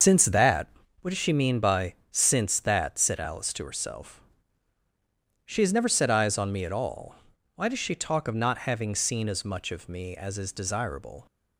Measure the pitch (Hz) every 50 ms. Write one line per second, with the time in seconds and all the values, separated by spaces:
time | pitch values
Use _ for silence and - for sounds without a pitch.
0 | - 196 190 175 - 113 92 98 120 135 95 76 - - - - _ _ _ -
1 | - 180 190 185 - 175 156 143 135 131 127 117 107 101 95 92 92 87 - _
2 | _ _ - - - - - 127 107 - - - - 107 104 92 78 67 _ -
3 | - - 80 - 80 76 80 - - - - - - 69 - - - - - -
4 | - - - - _ _ _ _ _ _ _ _ _ _ _ _ _ _ _ _
5 | _ _ _ _ _ _ _ _ _ - - - 208 180 196 233 233 233 - -
6 | 147 120 110 107 107 107 98 - 101 98 98 98 90 82 95 113 127 80 - -
7 | - - - - _ _ _ _ _ _ _ - 185 233 269 247 - - 170 -
8 | - - 160 156 - - 110 113 117 123 120 - - 131 123 110 113 107 101 -
9 | - - 123 113 110 107 98 - - 104 95 92 - - 90 82 - - 87 90
10 | 90 90 90 - 95 98 101 101 95 95 - - 98 95 101 107 120 101 71 67
11 | 62 57 - - - _ _ _ _ _ _